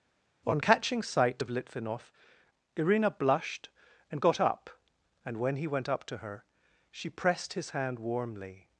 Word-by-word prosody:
On 150 - +2
catching 225 - +5
sight 125 -3 +2
of 125 -3 -3
Litvinov, 120 -2 -6 0.7
Irina 205 +6 +4
blushed 135 -3 0 0.4
and - - -4
got - - +5
up, - - +1 0.6
and 115 -2 -7
when 130 +3 +1
he 155 +4 -3
went 140 -3 -2
up 135 - -1
to - - -7
her, 100 -2 -11 0.5
she - - -8
pressed 180 -1 0
his 180 -5 -5
hand 130 -4 -3
warmly. 110 -6 -6
130 Hz, 150 wpm, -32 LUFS, 115-155 Hz, 0.7 s, catching